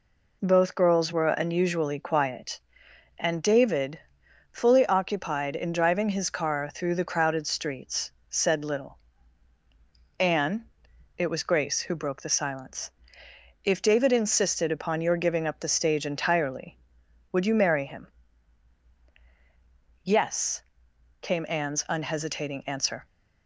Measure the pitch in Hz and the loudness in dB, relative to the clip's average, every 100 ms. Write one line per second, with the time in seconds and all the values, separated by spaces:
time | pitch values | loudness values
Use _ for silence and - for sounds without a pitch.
0 | _ _ _ _ 185 185 185 - 180 170 | _ _ _ _ 4 6 4 4 4 4
1 | 165 170 160 - 170 170 180 170 147 143 | 2 0 2 2 0 2 0 0 -2 -4
2 | - 156 135 123 - - _ _ - - | 0 0 0 -4 -12 -14 _ _ -20 -20
3 | _ - 170 170 202 226 247 151 135 156 | _ -6 -4 0 4 4 4 2 -2 -8
4 | _ _ _ _ _ - 240 254 254 190 | _ _ _ _ _ 0 4 6 6 2
5 | 185 196 - 143 143 143 170 170 170 180 | 0 -6 -4 -4 -4 -4 -4 2 2 2
6 | 214 196 185 - 160 147 147 - 175 175 | 0 -2 -4 -4 -2 -2 -4 -4 -2 -2
7 | 175 170 160 160 151 - 156 131 - - | -2 0 2 0 -4 -6 -6 -8 -8 -8
8 | - _ _ - 180 156 147 143 135 - | -8 _ _ -2 0 0 -2 -6 -8 -20
9 | _ _ _ _ _ _ _ _ _ _ | _ _ _ _ _ _ _ _ _ _
10 | _ _ 185 160 147 214 - _ _ - | _ _ 2 2 0 -4 -8 _ _ -20
11 | - - 175 156 - 165 139 - - 165 | -20 -4 -2 -2 0 0 0 -4 -4 -4
12 | 147 131 151 - 143 135 131 - - _ | -4 -6 -4 -2 -2 -6 -12 -14 -16 _
13 | - - - - - _ - 185 214 220 | -20 -20 -20 -20 -20 _ 0 2 4 4
14 | 262 240 208 - 190 - 160 151 - 160 | 4 4 2 2 0 0 -2 -2 -2 0
15 | 170 175 170 165 156 - 156 - 165 151 | 0 2 2 0 -2 -4 -4 0 2 0
16 | 147 143 - 170 139 127 - - _ _ | -2 -2 2 2 0 -6 -14 -20 _ _
17 | _ _ _ 185 190 220 185 151 139 135 | _ _ _ -2 2 2 4 2 -2 -12
18 | - _ _ _ _ _ _ _ _ _ | -16 _ _ _ _ _ _ _ _ _
19 | _ _ - _ _ _ _ _ _ _ | _ _ -20 _ _ _ _ _ _ _
20 | - 208 151 - - - _ _ _ _ | 0 2 2 -4 -6 -6 _ _ _ _
21 | _ _ - 170 160 160 147 147 - 160 | _ _ -4 -4 -2 -4 -4 -4 -4 -6
22 | 147 156 156 - 143 139 - 139 - - | -4 -4 -6 -6 -6 -8 -8 -4 -4 -6
23 | - _ _ _ | -14 _ _ _